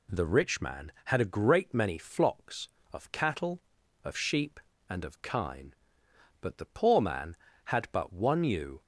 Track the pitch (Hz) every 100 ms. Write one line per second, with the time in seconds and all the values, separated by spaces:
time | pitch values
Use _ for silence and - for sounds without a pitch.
0 | - 87 82 110 175 - 67 69 73 -
1 | - 131 104 104 107 170 - 120 104 82
2 | - - 156 - - - - _ _ -
3 | - - 156 - 175 175 _ _ _ _
4 | 143 - - 151 147 - _ _ _ 92
5 | 76 - - 127 76 67 69 - _ _
6 | _ _ - _ - - - - 226 220
7 | 95 65 80 - - _ - 120 - 95
8 | - 87 120 160 165 90 71 67